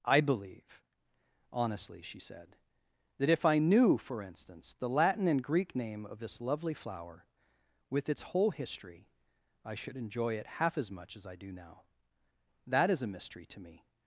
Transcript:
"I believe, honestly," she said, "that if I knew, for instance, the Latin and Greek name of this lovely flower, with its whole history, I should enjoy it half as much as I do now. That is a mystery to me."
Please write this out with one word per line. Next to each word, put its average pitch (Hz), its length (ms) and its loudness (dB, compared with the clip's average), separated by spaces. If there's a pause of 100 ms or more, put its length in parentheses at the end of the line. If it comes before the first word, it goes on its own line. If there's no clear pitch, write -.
"I 139 180 8
believe, 98 600 -2 (680)
honestly," 104 500 -2
she - 180 -14
said, 87 380 -16 (640)
"that 139 120 2
if 165 140 4
I 156 160 6
knew, 185 380 8
for 113 240 -6
instance, 90 580 -12
the 123 100 -2
Latin 180 380 2
and 143 160 4
Greek 170 320 0
name 107 300 -4
of 104 160 -12
this 113 200 -10
lovely 151 340 -2
flower, 85 520 -10 (640)
with 139 180 0
its 151 140 -2
whole 196 300 2
history, 98 580 -10 (560)
I 110 80 -6
should 120 240 -8
enjoy 117 380 -2
it 107 100 -6
half - 320 -2
as 110 140 -4
much 87 240 -12
as 95 100 -16
I 92 100 -12
do 98 160 -12
now. 87 320 -14 (840)
That 139 240 4
is 147 100 0
a 123 60 -2
mystery 90 400 -10
to - 120 -16
me." 85 280 -18 (200)